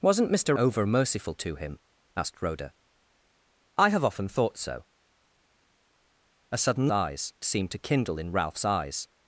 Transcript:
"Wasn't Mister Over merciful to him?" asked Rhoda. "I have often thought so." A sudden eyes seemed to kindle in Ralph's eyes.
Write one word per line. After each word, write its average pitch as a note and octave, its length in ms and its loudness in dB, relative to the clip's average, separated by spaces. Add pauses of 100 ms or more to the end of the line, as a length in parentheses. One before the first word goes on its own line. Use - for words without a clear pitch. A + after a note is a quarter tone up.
"Wasn't G3 300 4
Mister D3+ 280 4
Over A#2 320 4
merciful A2 500 0
to E2 200 -6
him?" D2 240 -10 (360)
asked - 260 -4
Rhoda. D#2+ 300 -4 (1040)
"I G3+ 120 6
have G3+ 140 2
often G2+ 240 0
thought A2+ 300 0
so." - 280 -8 (1700)
A A#2+ 60 -2
sudden B2+ 340 2
eyes F2 520 -2
seemed F#2+ 280 -2
to - 80 -8
kindle A2+ 400 -2
in E2+ 120 -6
Ralph's F2 340 -2
eyes. E2 440 -2 (180)